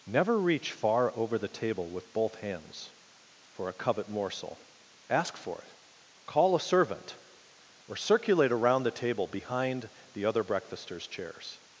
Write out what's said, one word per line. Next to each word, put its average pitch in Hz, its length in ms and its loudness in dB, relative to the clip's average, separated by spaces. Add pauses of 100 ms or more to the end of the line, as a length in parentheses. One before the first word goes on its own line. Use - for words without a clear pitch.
Never 175 340 2
reach 175 340 0
far 117 420 2
over 113 220 -2
the 101 100 -2
table 98 400 -4
with 90 240 -8
both 110 240 0
hands - 560 -10 (600)
for 92 160 -6
a 90 40 -8
covet 107 360 -2
morsel. 101 500 -6 (500)
Ask 156 280 -2
for - 240 -8
it, - 120 -20 (520)
call 180 300 4
a 156 40 2
servant, 139 580 0 (720)
or 101 80 -10
circulate 185 560 4
around 120 320 4
the 120 80 2
table 110 360 -2
behind 127 640 -4 (240)
the 101 120 -4
other 110 180 4
breakfasters' 95 640 -4
chairs. - 540 -12 (200)